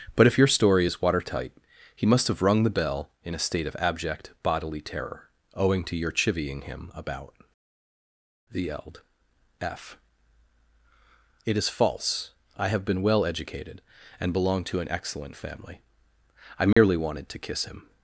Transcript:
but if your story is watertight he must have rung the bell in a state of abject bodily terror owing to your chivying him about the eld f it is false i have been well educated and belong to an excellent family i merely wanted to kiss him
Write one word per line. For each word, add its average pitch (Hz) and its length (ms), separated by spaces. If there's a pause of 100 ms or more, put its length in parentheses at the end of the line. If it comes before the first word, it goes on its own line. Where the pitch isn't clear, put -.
(140)
but 117 120
if 120 100
your 135 100
story 98 380
is 87 180
watertight 90 520 (420)
he - 100
must 120 220
have 90 140
rung 107 220
the 113 60
bell 76 400 (140)
in 85 100
a 80 60
state 80 280
of - 100
abject 82 540 (120)
bodily 80 380
terror - 420 (320)
owing 95 300
to 90 100
your 82 160
chivying 73 500
him - 340
about 69 380 (1160)
the 90 200
eld - 320 (580)
f - 380 (1500)
it 107 120
is - 120
false - 600 (260)
i 101 100
have 98 180
been 95 160
well 104 240
educated - 560 (380)
and 90 140
belong 92 320
to 90 140
an 85 100
excellent 76 460
family - 460 (760)
i 87 80
merely 101 320
wanted 76 320
to 82 100
kiss - 260
him - 240 (140)